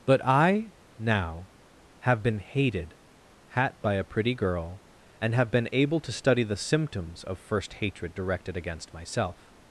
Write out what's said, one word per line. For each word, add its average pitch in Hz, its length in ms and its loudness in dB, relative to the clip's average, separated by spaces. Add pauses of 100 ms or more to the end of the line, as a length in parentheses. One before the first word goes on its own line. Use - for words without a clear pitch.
"But 135 180 4
I, 180 500 4 (240)
now, 92 580 -2 (440)
have 120 240 2
been 110 160 0
hated, 98 560 -2 (520)
hat - 340 -2
by 107 120 2
a 98 100 0
pretty 113 300 0
girl, 90 500 -2 (360)
and 113 160 -2
have 123 160 2
been 117 200 2
able 143 280 2
to 127 120 -8
study 123 320 2
the 104 140 -2
symptoms 98 680 -4
of 92 140 -8
first - 360 -4
hatred 92 400 -6
directed 92 440 -4
against 82 360 -8
myself. 87 600 -6 (160)